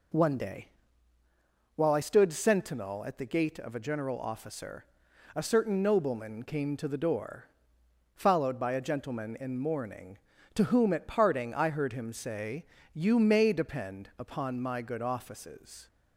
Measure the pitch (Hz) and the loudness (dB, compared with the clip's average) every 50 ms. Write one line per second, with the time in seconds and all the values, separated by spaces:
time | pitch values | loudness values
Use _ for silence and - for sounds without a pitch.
0 | _ _ - 156 170 151 139 117 110 95 95 104 - _ _ _ _ _ _ _ | _ _ 2 4 4 4 2 -2 -4 -6 -6 -12 -14 _ _ _ _ _ _ _
1 | _ _ _ _ _ _ _ _ _ _ _ _ _ _ _ - 156 156 147 151 | _ _ _ _ _ _ _ _ _ _ _ _ _ _ _ 2 2 4 4 2
2 | 143 - - 214 196 175 151 - - 220 214 185 - - 156 120 98 98 101 104 | 0 6 8 8 8 8 4 2 4 4 4 4 2 -2 -6 -6 -4 -4 -6 -6
3 | 117 127 - - 139 113 - 165 160 151 - - - 117 117 120 110 147 151 147 | -6 -8 -8 -8 -8 -2 0 0 0 0 -2 -8 -12 -8 -8 -8 -4 -4 -4 -4
4 | 139 135 123 - - 113 110 - - 107 - - - - - - - _ _ _ | -4 -4 -4 -4 -4 -6 -6 -8 -10 -16 -14 -12 -12 -12 -12 -14 -16 _ _ _
5 | _ _ _ - - - - 156 156 - - 220 220 226 196 190 196 208 214 196 | _ _ _ -20 -20 -8 -8 -6 -2 2 2 2 4 2 0 2 2 4 2 2
6 | 147 139 120 107 110 107 110 110 127 - 156 151 143 143 143 135 156 143 139 139 | 2 0 -4 -4 -6 -10 -10 -12 -10 -6 -4 -2 -2 -2 -4 -4 -4 -6 -4 -2
7 | 151 170 143 107 - - - - - _ _ _ _ _ _ _ _ _ _ _ | 0 0 0 -2 -4 -8 -12 -14 -18 _ _ _ _ _ _ _ _ _ _ _
8 | _ _ _ - - 202 185 165 139 131 127 117 123 120 127 131 127 165 151 139 | _ _ _ 2 4 4 4 6 2 0 0 0 -2 0 0 -2 -2 -2 -4 -4
9 | - 143 123 113 107 110 113 - 135 131 131 123 135 156 160 143 120 104 - - | -4 -6 -6 -6 -6 -8 -8 -8 -6 -6 -4 -2 -2 -2 -2 -2 -4 -8 -10 -14
10 | 92 92 98 - _ _ _ _ - _ _ - 202 - 226 247 233 202 180 147 | -16 -16 -18 -20 _ _ _ _ -20 _ _ 2 2 4 6 4 6 4 2 0
11 | - - - - 220 196 151 131 120 120 - 139 156 160 147 151 143 131 117 131 | -2 -4 2 4 4 4 4 0 -4 -4 -2 0 0 0 0 -2 -2 -2 -2 -6
12 | 113 113 113 - - 127 110 101 107 107 117 160 - _ - - - _ _ 151 | -6 -6 -8 -8 -8 -8 -6 -6 -6 -6 -6 -8 -10 _ -20 -20 -20 _ _ -2
13 | 165 208 240 233 220 214 214 214 220 220 185 151 156 - - 143 101 95 95 95 | 2 4 6 6 6 6 6 6 6 4 4 0 -2 -4 -4 -6 -6 -6 -10 -12
14 | 101 - _ - 120 - - 156 139 131 127 123 123 127 123 123 120 123 123 110 | -14 -16 _ -14 -14 -8 -6 -6 -4 -4 -4 -4 -4 -4 -4 -6 -6 -6 -6 -4
15 | 117 123 127 120 - - - - - 82 73 - - - - - - _ _ _ | -2 -4 -4 -4 -6 -12 -16 -16 -14 -16 -16 -18 -18 -20 -20 -20 -20 _ _ _
16 | _ _ _ | _ _ _